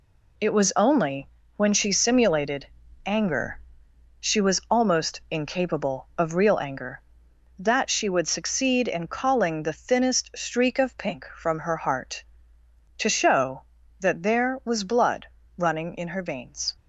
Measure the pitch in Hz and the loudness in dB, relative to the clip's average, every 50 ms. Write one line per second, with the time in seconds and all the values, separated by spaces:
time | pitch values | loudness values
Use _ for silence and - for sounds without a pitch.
0 | _ _ _ _ _ _ _ _ 214 214 170 208 202 190 - - 202 247 311 269 | _ _ _ _ _ _ _ _ -2 2 4 4 2 4 4 4 4 6 6 4
1 | 165 139 139 139 139 - - - _ - _ - 208 208 202 - - 208 190 - | 2 0 -2 -8 -10 -14 -20 -20 _ -20 _ 0 2 2 2 2 2 0 0 2
2 | - 233 247 254 233 202 160 151 143 147 143 139 - - - - - - - - | 2 4 4 6 6 6 4 2 0 -2 -4 -8 -8 -14 -20 -20 -20 -20 -20 -12
3 | - 196 202 220 214 180 147 117 - - - - - - - - - _ _ - | -6 -2 0 0 0 0 0 0 -2 -4 -8 -12 -16 -20 -20 -20 -20 _ _ -20
4 | - _ - _ - - - 220 196 190 185 - - - 214 233 233 202 170 160 | -20 _ -20 _ -4 0 0 2 2 2 0 0 0 0 2 2 4 4 2 2
5 | 151 - - - - - 165 156 147 - - 180 180 170 175 147 151 139 131 131 | 0 -2 -8 -10 -10 -8 -6 -6 -6 -4 -2 -4 -2 -2 -2 -2 -2 -4 -4 -4
6 | - _ - - 170 156 165 175 202 214 185 - - 139 135 131 131 127 127 - | -10 _ -4 -4 -2 0 2 2 4 4 4 2 0 -6 -8 -10 -10 -12 -12 -14
7 | _ - - - - - _ _ _ _ - - 185 214 240 269 - - - - | _ -20 -20 -20 -20 -20 _ _ _ _ -20 -4 0 0 0 0 0 -2 -4 -2
8 | 226 202 180 175 165 - - 175 170 - - - 269 262 254 247 247 - - 170 | -2 0 0 0 0 0 -4 -6 -4 -6 -4 0 0 2 2 2 0 0 -2 -4
9 | 170 - - - - 262 269 247 196 165 160 156 151 160 151 - - - 254 247 | -6 -6 -8 -2 0 2 2 4 2 0 0 -2 -4 -4 -6 -6 -2 0 2 2
10 | 254 254 247 - - - - - - - - 240 247 254 - - 262 247 - - | 2 2 0 -2 -4 -6 -12 -10 -10 -4 0 2 2 2 2 0 -2 -2 -2 -8
11 | - 190 170 - - - - - - 165 160 156 156 170 165 160 - 151 135 127 | -8 -8 -8 -8 -14 -18 -18 -6 -4 -2 -2 -2 -2 -4 -4 -2 -2 -2 -2 -2
12 | - - - - - - - - - _ - _ _ _ _ _ _ _ _ - | -4 -10 -14 -14 -14 -20 -20 -20 -20 _ -20 _ _ _ _ _ _ _ _ -4
13 | - 220 - - - 330 208 143 127 131 131 - _ _ _ _ - - _ _ | -2 -2 0 4 4 4 4 4 2 -2 -4 -12 _ _ _ _ -20 -20 _ _
14 | 190 185 160 165 165 208 226 240 247 254 262 262 _ 233 233 214 196 180 233 240 | 0 0 0 0 0 0 0 2 0 -2 -2 -6 _ -4 -4 -4 -2 -2 2 2
15 | 214 147 104 - - - - - _ _ _ - 175 165 156 156 160 175 - - | 2 2 0 -2 -10 -20 -20 -20 _ _ _ -2 0 0 0 -2 -6 -8 -8 -8
16 | 175 165 170 190 180 175 143 127 120 139 - - - - - - _ | -8 -6 -6 -8 -6 -6 -8 -10 -12 -16 -12 -8 -8 -8 -8 -10 _